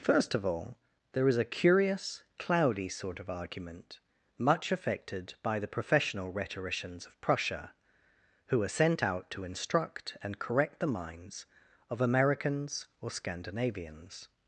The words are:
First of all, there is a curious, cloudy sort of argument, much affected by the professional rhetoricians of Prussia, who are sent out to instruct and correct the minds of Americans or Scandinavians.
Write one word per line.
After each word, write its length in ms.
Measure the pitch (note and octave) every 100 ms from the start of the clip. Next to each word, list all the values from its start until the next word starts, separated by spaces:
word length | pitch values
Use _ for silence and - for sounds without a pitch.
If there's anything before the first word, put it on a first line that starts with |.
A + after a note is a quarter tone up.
First 320 | - D4+ -
of 100 | A#2+
all, 340 | G2 E2+ F#2 - _ _ _
there 160 | C3+ C3+
is 100 | A#2+
a 80 |
curious, 760 | A2 - F3 F#3 G3 F#3+ - - _ -
cloudy 500 | - E3+ D3 G2+ F#2
sort 300 | - F#2+ F2
of 100 | F#2+
argument, 720 | F2+ F2 - E2+ E2+ - - _ _ _
much 360 | - B2 E3+ -
affected 640 | F#3 - G2+ - G2 F#2 -
by 160 | A2+ A2
the 80 | G2+
professional 640 | - - D3+ - G2+ F#2
rhetoricians 760 | F#2+ G2 - F#2 - F2+ F2
of 160 | - _
Prussia, 520 | - C3+ - D#2+ - _ _ _ _ _ _ _ _
who 160 | B2+
are 40 | G2
sent 380 | - D#3+ E3
out 260 | G#2 F#2 -
to 120 | F#2+
instruct 760 | F#2 F2+ - E3 D#3+ - - -
and 160 | G#2 G2+
correct 400 | - B2 D3+ -
the 80 | E3
minds 600 | G2+ E2 E2 F2+ - - _ _ _ _
of 100 | A#2
Americans 840 | B2 C3 C#3 C#3 D3 C#3+ C#3+ - - _
or 100 | A2+
Scandinavians. 1160 | - - F2 F2 G2+ B2 G2 D#2+ D#2 F2+ - - _